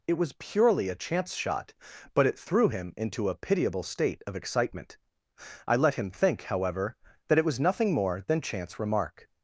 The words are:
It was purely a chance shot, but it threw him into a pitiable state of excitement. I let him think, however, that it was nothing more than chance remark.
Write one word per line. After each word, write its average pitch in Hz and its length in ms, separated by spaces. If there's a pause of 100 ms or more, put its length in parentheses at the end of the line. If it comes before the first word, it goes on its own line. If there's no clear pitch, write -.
It 170 60
was 156 200
purely 196 560
a 90 60
chance 180 380
shot, - 400 (400)
but 139 140
it - 100
threw 208 320
him 90 300
into 107 320
a 90 60
pitiable 107 480
state - 440
of 95 80
excitement. - 640 (680)
I 120 100
let 139 180
him 101 160
think, 156 340
however, 95 520 (320)
that 151 100
it 156 80
was 131 140
nothing 190 340
more 98 280
than 156 200
chance - 380
remark. 107 500 (140)